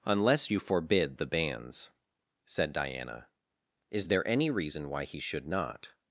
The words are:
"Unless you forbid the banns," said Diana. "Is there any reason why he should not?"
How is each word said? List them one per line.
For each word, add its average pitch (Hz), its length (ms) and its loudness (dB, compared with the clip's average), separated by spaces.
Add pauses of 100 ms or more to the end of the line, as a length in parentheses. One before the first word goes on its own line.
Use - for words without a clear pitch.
"Unless 104 460 4
you 104 100 2
forbid 85 580 2
the - 80 -2
banns," 67 640 -4 (540)
said 78 280 0
Diana. 64 540 -6 (640)
"Is 101 180 -2
there 92 200 4
any 139 220 2
reason 76 400 -2
why 71 160 -4
he 76 140 -10
should 71 280 -4
not?" 78 440 -4 (180)